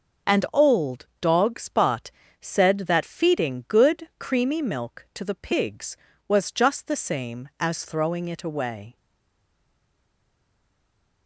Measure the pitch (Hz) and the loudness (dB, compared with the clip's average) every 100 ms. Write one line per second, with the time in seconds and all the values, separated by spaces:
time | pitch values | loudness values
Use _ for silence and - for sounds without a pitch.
0 | _ _ - 202 - 269 294 220 143 123 | _ _ 0 0 2 4 4 4 0 -6
1 | - _ 165 170 214 233 - - 156 113 | -16 _ 2 4 2 -2 -4 2 2 0
2 | - _ _ _ - - 185 202 185 165 | -8 _ _ _ -6 2 4 4 0 0
3 | - - 349 359 151 127 - 214 277 349 | -2 0 2 2 0 -4 0 4 4 2
4 | 320 _ - 254 254 320 269 135 117 - | -10 _ -4 -2 0 -2 -4 -4 -6 -12
5 | _ - 190 196 - 330 123 107 - - | _ -10 -8 -8 -4 -2 -2 -6 -16 -16
6 | _ _ _ 202 - - 247 - - 294 | _ _ _ 0 0 0 0 0 -8 -8
7 | - 147 120 120 127 _ 165 165 - 160 | -6 -6 -6 -10 -14 _ -4 -4 -8 -4
8 | 160 175 175 170 165 151 123 110 110 _ | -2 -4 -8 -8 -8 -6 -6 -8 -16 _
9 | _ _ _ _ _ _ _ _ _ _ | _ _ _ _ _ _ _ _ _ _
10 | _ _ _ _ _ _ _ _ _ _ | _ _ _ _ _ _ _ _ _ _
11 | _ _ | _ _